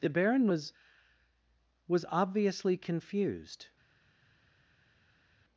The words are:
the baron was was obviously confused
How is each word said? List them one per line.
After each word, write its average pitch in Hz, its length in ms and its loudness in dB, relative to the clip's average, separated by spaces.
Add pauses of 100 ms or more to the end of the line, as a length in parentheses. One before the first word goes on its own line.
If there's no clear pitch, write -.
the 165 80 0
baron 214 380 2
was 160 260 0 (1120)
was 170 240 0
obviously 190 680 0
confused 165 920 -6 (1900)